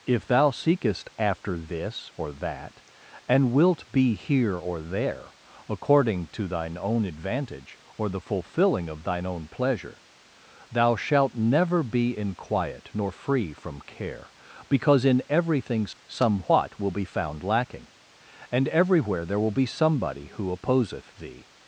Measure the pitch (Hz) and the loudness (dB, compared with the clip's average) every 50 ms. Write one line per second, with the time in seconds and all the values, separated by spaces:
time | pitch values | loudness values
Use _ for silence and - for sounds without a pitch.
0 | _ - 123 113 - - 123 127 147 143 123 - - 160 180 - - 113 95 - | _ 2 0 0 2 2 4 4 4 4 2 0 0 0 0 2 2 0 0 -2
1 | - - _ - 110 104 92 - - 104 90 85 82 78 87 80 82 107 - - | -8 -14 _ -2 0 0 0 -2 -4 -6 -4 -4 -6 -6 -6 -4 -4 -6 -6 -10
2 | - - - - 80 76 71 69 87 82 73 67 - - - - - - - - | -14 -14 -8 -8 -8 -8 -6 -6 -6 -6 -6 -8 -12 -16 -16 -20 -20 -20 -20 -20
3 | - - - - - - 127 135 139 120 117 139 170 185 175 - - - - 135 | -20 -20 -20 -14 0 2 2 4 4 4 4 4 4 4 2 0 -6 -2 2 2
4 | 131 123 110 92 - - 143 131 123 107 95 87 82 90 87 80 78 82 92 101 | 4 4 0 -2 -2 0 2 2 2 2 0 -2 -4 -4 -4 -4 -6 -4 -4 -2
5 | 131 131 73 64 - - - _ - - - - - - 107 - - - 143 143 | -2 -2 -4 -6 -12 -18 -20 _ -20 -20 -20 -20 -6 -6 -6 -6 2 4 4 6
6 | 131 117 98 90 85 - - - 101 82 90 85 82 82 82 87 92 104 117 117 | 6 4 0 0 -4 -6 -6 -6 -4 -2 -2 -4 -4 -4 -6 -4 -2 0 0 0
7 | 107 92 78 76 80 95 107 139 143 - - 67 67 - - - - - - - | 0 -2 -4 -6 -4 -4 -2 -2 -4 -6 -10 -14 -14 -18 -20 -20 -20 -18 -6 -4
8 | 110 104 92 95 - - 107 92 85 - - 160 185 202 139 92 87 80 78 78 | -4 -2 -2 -4 -4 -2 -4 -4 -4 -4 0 2 2 2 2 0 -4 -6 -8 -6
9 | 82 98 90 87 90 92 90 85 80 78 - - 127 135 127 95 - - - - | -4 -4 -4 -2 -2 -4 -4 -6 -8 -10 -6 -2 -2 -2 -2 -2 -6 -14 -16 -18
10 | - _ _ _ _ - _ - - - - - - - - 120 120 120 117 104 | -20 _ _ _ _ -20 _ -20 -20 -20 -20 -20 -20 -4 0 2 4 4 2 0
11 | - - 151 143 139 127 - 120 110 113 131 160 180 170 175 175 151 113 104 123 | 0 2 2 2 2 2 0 0 2 4 4 4 2 2 0 0 0 0 0 0
12 | 120 120 104 101 104 101 90 - - - 110 95 87 76 65 - - - - 104 | 0 0 -2 -2 -4 -4 -4 -6 -6 -2 -2 0 0 -2 -6 -10 -16 -8 -4 -4
13 | 101 95 - - - - 139 131 104 80 73 - - 85 71 71 - - - - | -4 -4 -4 -6 -2 0 0 0 0 -4 -8 -10 -10 -10 -10 -10 -14 -16 -12 -8
14 | 107 85 65 58 - - _ - - - - - - - 143 127 - 151 143 131 | -8 -8 -8 -10 -16 -20 _ -20 -20 -20 -20 -20 -2 0 0 2 4 4 4 6
15 | 120 135 127 127 - - 143 165 170 165 160 135 - - 120 110 107 - - - | 6 4 4 4 2 2 0 0 2 0 -2 -2 -2 -2 -2 -2 -2 -4 -6 -16
16 | - - - - 127 113 104 98 87 - 165 117 71 - - - 101 98 87 101 | -18 -18 -2 0 2 2 2 0 2 2 2 2 2 -2 -6 -4 -4 -4 -2 -2
17 | 95 - - 104 87 78 78 76 82 98 107 117 127 _ - 69 - - _ _ | -6 -4 -4 -4 -4 -4 -6 -6 -2 0 0 0 0 _ -10 -18 -18 -20 _ _
18 | _ _ _ _ - - - - - - - 131 135 143 160 160 185 180 190 165 | _ _ _ _ -20 -20 -20 -20 -10 -2 0 0 0 2 2 2 4 4 4 2
19 | 117 101 95 85 85 85 101 104 110 110 101 135 131 - - - 156 160 160 131 | 2 2 -2 -2 -2 -2 0 0 0 0 2 0 0 0 0 2 2 2 2 2
20 | 90 76 67 69 71 - - - 101 92 90 - - - 131 131 117 - - - | 0 -4 -4 -8 -12 -12 -8 -6 -4 -4 -4 -4 0 2 2 2 2 0 -4 -14
21 | - - - - 82 67 64 62 - _ _ _ - | -14 -16 -18 -16 -14 -14 -14 -18 -20 _ _ _ -20